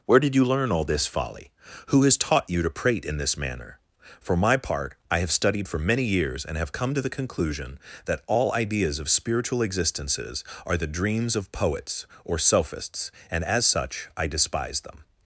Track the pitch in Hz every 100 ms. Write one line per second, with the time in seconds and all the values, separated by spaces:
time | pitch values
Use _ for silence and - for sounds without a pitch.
0 | - 127 143 135 127 131 131 85 78 73
1 | - 73 58 52 - _ - - - 139
2 | 139 - - 156 - 87 82 - 123 113
3 | - 76 67 - 67 62 57 - _ _
4 | - - - 87 104 131 - 73 69 -
5 | _ 85 87 - 104 101 98 78 80 123
6 | 120 95 73 64 - 80 78 - 123 139
7 | 131 - 131 - 82 73 65 69 - -
8 | - 82 - 110 123 117 107 107 85 76
9 | 71 - - 117 120 123 110 92 82 -
10 | 69 - 60 64 - - - 85 76 78
11 | 104 110 117 110 95 - 92 71 - -
12 | - - - 85 - 101 76 - - -
13 | - - - 82 85 113 - - 65 -
14 | - - 80 87 - 78 64 - - -
15 | - _